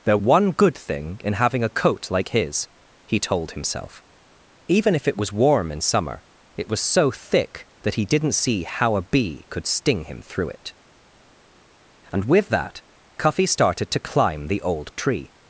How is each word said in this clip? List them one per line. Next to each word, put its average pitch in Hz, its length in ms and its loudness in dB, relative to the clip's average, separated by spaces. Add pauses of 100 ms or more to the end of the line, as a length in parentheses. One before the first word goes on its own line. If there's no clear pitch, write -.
There 104 160 4
one 165 320 4
good 185 260 2
thing 78 460 -8
in 101 120 0
having 120 280 0
a 117 60 0
coat - 400 -2
like 92 200 0
his, 85 380 -2 (380)
he 110 140 0
told 85 320 -2
himself: - 520 -8 (640)
even 202 280 4
if 143 120 0
it - 100 0
was 104 140 -2
warm 104 400 4
in 73 100 -6
summer, 76 440 -2 (300)
it - 140 -6
was 107 100 -2
so 147 320 2
thick - 560 -2 (140)
that - 140 -2
he 104 100 0
didn't 151 260 2
see 104 320 -2
how 113 320 0
a 95 60 0
bee 92 480 -2
could - 160 -8
sting 98 400 -2
him 62 160 -14
through - 280 -4
it. - 240 -14 (1400)
And 98 120 0
with 180 260 4
that, 87 320 -4 (360)
Cuffy 170 280 2
started 104 440 0
to - 100 -2
climb 80 480 0
the 98 140 -2
old 78 340 -4
tree. 92 380 -4 (160)